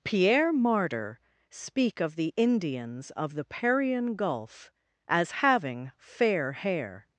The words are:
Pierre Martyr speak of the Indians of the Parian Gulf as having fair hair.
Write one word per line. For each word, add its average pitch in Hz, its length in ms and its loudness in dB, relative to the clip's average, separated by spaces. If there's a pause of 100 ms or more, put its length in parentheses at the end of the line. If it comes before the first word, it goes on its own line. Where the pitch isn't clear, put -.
Pierre 233 480 4
Martyr 185 680 0 (300)
speak - 500 -2
of 156 160 -2
the 165 200 -2
Indians 135 760 0
of 147 220 -4
the 147 100 -6
Parian 247 720 -2
Gulf 135 560 -6 (360)
as 170 240 2
having 135 680 0
fair 175 540 0
hair. 135 540 -6 (120)